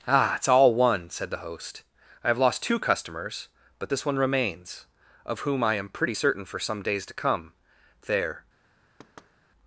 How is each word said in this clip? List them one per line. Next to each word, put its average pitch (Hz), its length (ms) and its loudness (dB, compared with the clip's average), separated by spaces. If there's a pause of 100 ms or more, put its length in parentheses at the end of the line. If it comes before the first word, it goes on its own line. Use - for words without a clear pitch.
"Ah, 123 280 4
it's - 120 -2
all 131 260 8
one," 110 380 2
said 95 180 -6
the 90 160 -6
host; - 380 -10 (400)
"I 120 60 2
have 117 100 2
lost 131 240 2
two 233 160 0
customers, 90 720 -4 (280)
but 98 120 -8
this - 180 -2
one 139 100 -2
remains, 131 680 -2 (400)
of - 140 -6
whom 139 240 0
I 110 100 2
am 101 160 -4
pretty - 240 -4
certain 139 320 0
for - 160 -10
some 104 240 -4
days 101 220 -2
to - 80 -16
come. 90 400 -4 (480)
There 90 420 -4 (1200)